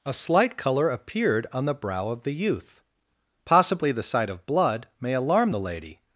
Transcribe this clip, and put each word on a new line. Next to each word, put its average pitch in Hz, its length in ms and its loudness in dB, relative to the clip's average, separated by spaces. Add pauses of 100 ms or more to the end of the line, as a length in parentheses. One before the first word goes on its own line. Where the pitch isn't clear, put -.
A 139 120 -6
slight 208 420 2
color 139 320 0
appeared 127 640 -2
on 131 120 -2
the 147 100 -2
brow 98 340 -4
of 117 140 -6
the 139 100 -4
youth. 151 480 -6 (640)
"Possibly 175 460 4
the 113 100 -2
sight 110 300 -2
of 90 160 -10
blood 139 400 0 (140)
may 123 120 -2
alarm 160 420 2
the 104 80 -2
lady 82 420 -8 (120)